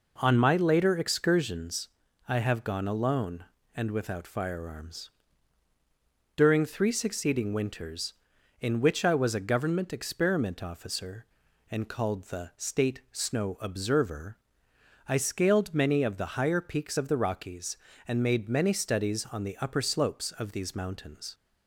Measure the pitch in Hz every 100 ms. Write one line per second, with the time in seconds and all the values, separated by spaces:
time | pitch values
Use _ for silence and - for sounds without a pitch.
0 | _ - 127 123 127 180 170 160 190 175
1 | - - 175 175 127 85 82 - - _
2 | _ _ - 123 120 117 110 95 98 107
3 | 123 143 95 85 - _ _ - 113 107
4 | 104 90 - - 92 87 85 78 82 82
5 | - _ _ _ _ _ _ _ _ _
6 | _ _ _ - 151 156 151 - 208 233
7 | 214 - 151 127 104 104 104 - 82 85
8 | - _ _ _ _ _ 123 117 143 -
9 | 185 156 127 107 98 120 151 175 180 143
10 | - - 170 185 104 87 90 85 - -
11 | 92 104 - _ _ _ _ 113 107 -
12 | 110 101 90 90 87 _ - - 131 131
13 | _ - - 120 101 92 107 92 101 147
14 | 107 76 87 - _ _ _ _ _ _
15 | - 135 - - 180 214 202 156 139 143
16 | 123 98 87 - 139 175 - 147 147 -
17 | 135 143 98 90 95 87 - - - -
18 | - 120 123 120 104 131 185 196 - 110
19 | 104 107 - 110 98 - 135 143 123 -
20 | 127 - - - 107 98 92 98 92 95
21 | 76 76 - - _ _